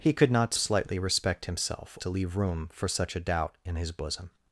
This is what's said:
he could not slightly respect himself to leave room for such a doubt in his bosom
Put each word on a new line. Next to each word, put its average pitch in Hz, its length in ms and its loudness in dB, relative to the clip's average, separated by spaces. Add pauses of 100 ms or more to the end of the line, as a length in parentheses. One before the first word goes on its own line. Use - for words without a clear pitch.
he 156 120 4
could 143 180 6
not 117 240 4
slightly - 460 0
respect - 460 0
himself - 520 -6
to 92 100 -4
leave 92 260 -2
room 87 380 0
for - 160 -2
such - 260 -2
a 87 60 -2
doubt 82 420 0
in 85 140 -4
his 85 160 -4
bosom 76 380 -6 (200)